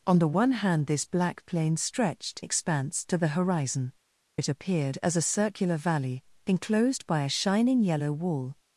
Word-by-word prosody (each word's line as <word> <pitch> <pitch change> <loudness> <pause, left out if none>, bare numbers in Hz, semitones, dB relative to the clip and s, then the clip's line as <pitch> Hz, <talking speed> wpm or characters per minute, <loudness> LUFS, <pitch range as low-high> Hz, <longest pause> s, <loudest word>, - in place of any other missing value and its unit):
On 185 -1 +7
the 170 -1 +5
one 195 - +3
hand 185 - +1
this 150 -2 0
black 180 -1 -2
plain 160 -2 0
stretched 155 - -2
expanse 155 0 -1
to 180 - 0
the 170 -1 +2
horizon. 150 -7 -1 0.4
It 150 -2 -2
appeared 145 -2 -2
as 175 -1 +1
a 170 - +3
circular 195 -1 +1
valley, 145 -5 -2 0.2
enclosed 215 +8 +1
by 155 -5 +1
a 140 - -2
shining 225 - +3
yellow 150 -6 +1
wall. 145 -4 -4
170 Hz, 165 wpm, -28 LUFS, 145-190 Hz, 0.4 s, On